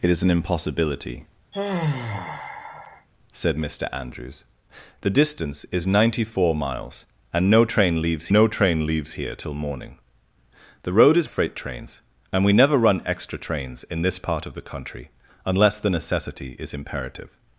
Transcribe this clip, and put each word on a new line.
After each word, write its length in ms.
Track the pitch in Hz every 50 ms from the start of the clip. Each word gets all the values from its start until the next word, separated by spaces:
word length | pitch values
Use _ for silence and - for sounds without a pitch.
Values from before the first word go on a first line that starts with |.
"It 80 | - 87
is 140 | 87 85 92
an 80 | 92
impossibility," 960 | 87 85 82 - 90 82 - 80 69 - 80 76 71 67 - - 60 - - _ _ _ _ _ - 196 202 202 190 175 165 151 135 127 117 113 101 92 90 82 76 73 - - - - - - - - - - - - _ _ _ _ _ _
said 280 | - - - 85 73 76
Mister 320 | 78 73 - - - -
Andrews; 520 | - 67 65 62 58 - 60 64 - - - _ _ _ _ _ - - - - _ _
"the 100 | - 98
distance 540 | 98 131 151 151 - - 82 73 71 - - -
is 120 | - 90 82
ninety 380 | 95 98 104 113 117 113 123
four 320 | 110 - - 95 90 85 78
miles, 500 | 78 73 67 65 57 53 58 - - - _ _ _ _ _
and 180 | - 87 90 98
no 140 | 107 113 117
train 360 | 113 - - 101 90 82 80
leaves 280 | 80 85 82 76 - - 101
no 140 | 107 110
train 380 | 107 - - 107 92 85 80 78
leaves 300 | 78 80 78 71 - -
here 220 | - 71 58 60
till 180 | - - 80 71
morning. 440 | 73 76 73 71 64 57 57 58 _ _ _ _ _ _ _ _ _ _ _ _ _ - - _ _
The 100 | - 92
road 240 | 92 104 123 147 156
is 140 | 175 151
freight 320 | 120 - - 85 80 -
trains, 460 | - - - 64 60 57 - - - _ _ _ _ _ _
and 140 | - 95 98
we 80 | 101 101
never 240 | 110 131 143 151
run 240 | 127 113 107 95 85 -
extra 360 | - 87 - - - - 76
trains 420 | - - 85 71 67 64 64 -
in 200 | - _ 85 82
this 180 | 82 92 - -
part 260 | - - 82 78 78
of 80 | 78 71
the 80 | 80
country, 480 | - - - 71 64 - - 58 64 - _ _ _ _ _ _ _
unless 360 | 95 92 95 104 104 - -
the 100 | - 101
necessity 680 | 92 82 - - 90 85 - - - - 69 65 62 -
is 120 | 78 73
imperative." 640 | - 71 71 - - 71 64 64 - - - - _ _ _ _ _